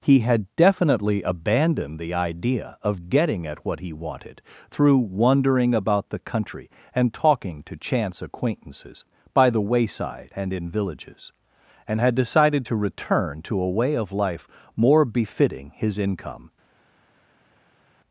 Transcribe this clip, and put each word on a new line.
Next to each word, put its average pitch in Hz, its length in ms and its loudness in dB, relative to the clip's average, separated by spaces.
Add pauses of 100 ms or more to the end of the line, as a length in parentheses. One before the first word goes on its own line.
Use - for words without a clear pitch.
He 135 160 6
had 113 360 0
definitely 131 640 2
abandoned 90 760 -2
the 85 140 -6
idea 87 680 -4
of 90 280 -4
getting 127 360 0
at 76 180 -10
what 90 180 -4
he 87 120 -8
wanted 78 480 -12 (300)
through 143 260 4
wandering 123 800 2
about 101 340 0
the 95 100 -8
country - 500 -6 (260)
and 123 180 2
talking 98 500 0
to - 140 -12
chance 110 440 -4
acquaintances - 800 -8 (300)
by 131 180 6
the 113 100 0
wayside 101 760 -2
and 95 160 -4
in 87 180 -6
villages, 95 640 -6 (560)
and 110 140 -2
had 120 140 2
decided 147 500 2
to 117 140 -2
return 98 640 -2
to 101 180 -4
a 92 100 0
way 120 260 0
of 104 180 -4
life 95 340 -2 (300)
more 139 260 6
befitting 110 720 0
his 104 240 -2
income. 90 520 -6 (1600)